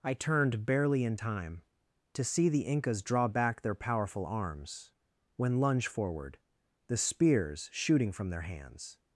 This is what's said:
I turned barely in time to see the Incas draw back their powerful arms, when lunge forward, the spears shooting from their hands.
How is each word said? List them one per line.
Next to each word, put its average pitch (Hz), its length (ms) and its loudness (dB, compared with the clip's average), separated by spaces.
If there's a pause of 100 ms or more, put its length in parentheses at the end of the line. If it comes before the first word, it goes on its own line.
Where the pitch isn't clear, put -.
I 135 100 -2
turned 131 520 2
barely 139 380 2
in 113 140 0
time 98 480 -6 (500)
to 135 100 -4
see 170 260 2
the 147 140 2
Incas 127 400 0
draw 123 240 2
back 117 340 0
their 107 140 -2
powerful 104 500 -2
arms, 80 680 -6 (440)
when 123 220 2
lunge 131 280 2
forward, 80 520 -6 (480)
the 120 100 0
spears 104 760 2
shooting 131 380 2
from 95 180 -6
their 85 140 -4
hands. 73 560 -12 (160)